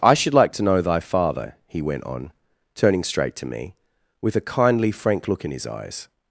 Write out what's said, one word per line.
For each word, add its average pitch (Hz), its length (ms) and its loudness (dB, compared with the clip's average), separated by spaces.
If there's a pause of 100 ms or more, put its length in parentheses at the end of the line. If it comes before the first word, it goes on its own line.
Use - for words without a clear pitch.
I 127 120 8
should 147 180 -2
like 131 200 6
to 104 100 -4
know 95 180 4
thy 85 180 0
father," 78 580 -2 (100)
he - 120 -8
went 73 260 -4
on, 64 260 -10 (420)
turning 95 300 4
straight 67 320 -2
to - 100 -12
me, 62 300 -10 (440)
with 110 160 -2
a 110 60 0
kindly, 120 480 2
frank - 380 -2
look 98 180 -2
in 78 60 -6
his 64 160 -10
eyes. 53 420 -12 (200)